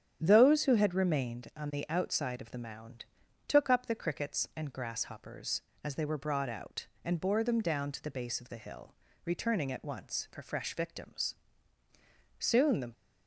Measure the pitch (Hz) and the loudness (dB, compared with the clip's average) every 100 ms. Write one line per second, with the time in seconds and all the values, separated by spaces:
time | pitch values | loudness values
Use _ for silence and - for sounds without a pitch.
0 | _ _ 160 214 269 302 - 226 202 180 | _ _ 6 10 10 6 4 4 4 4
1 | 185 151 123 120 - - 147 143 - 170 | 2 2 0 -6 -10 -8 -6 -4 -2 -2
2 | - - 135 123 - 123 117 110 113 113 | 0 -2 -4 -6 -8 -8 -8 -10 -12 -16
3 | - _ _ _ - 285 285 247 - 226 | -20 _ _ _ 4 4 6 0 2 -4
4 | - - 147 - - - 151 139 120 113 | -2 -4 -6 -6 -6 -6 -6 -6 -6 -6
5 | - 107 113 113 120 - _ _ 147 139 | -8 -10 -12 -12 -6 -8 _ _ -6 -4
6 | 151 151 151 143 135 107 - - - _ | -2 -2 -2 -2 -2 -4 -8 -12 -14 _
7 | - 170 190 208 226 233 190 147 143 - | -4 0 2 2 2 0 0 -2 -2 -4
8 | 147 131 123 - 120 117 104 62 55 _ | -6 -6 -6 -8 -8 -12 -10 -12 -14 _
9 | _ _ - 175 233 214 135 127 151 117 | _ _ -6 -2 0 0 -2 -4 -6 -8
10 | - - - - - 139 - - 165 - | -8 -10 -8 -14 -8 -6 -6 -6 -6 -8
11 | - - - - _ _ _ _ _ _ | -14 -8 -8 -8 _ _ _ _ _ _
12 | _ - _ _ - 233 302 175 120 - | _ -20 _ _ 2 4 4 2 -2 -10
13 | _ _ | _ _